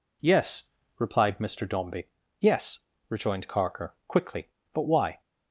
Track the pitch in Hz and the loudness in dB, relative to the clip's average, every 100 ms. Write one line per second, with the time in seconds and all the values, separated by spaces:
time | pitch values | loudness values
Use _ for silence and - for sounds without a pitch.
0 | _ _ 147 180 - - - _ _ _ | _ _ 4 4 4 -2 -6 _ _ _
1 | 113 - 104 101 107 - 95 95 90 87 | 0 4 2 2 -6 -4 -4 -4 -4 -8
2 | - _ _ _ 214 160 - - _ _ | -12 _ _ _ 2 2 -2 -4 _ _
3 | _ 113 110 95 - 104 92 - 85 _ | _ -4 -2 -4 -2 -2 -2 -4 -12 _
4 | _ 180 180 - - _ _ 156 156 160 | _ -2 0 -12 -12 _ _ -6 0 0
5 | 90 - _ _ _ | 0 -6 _ _ _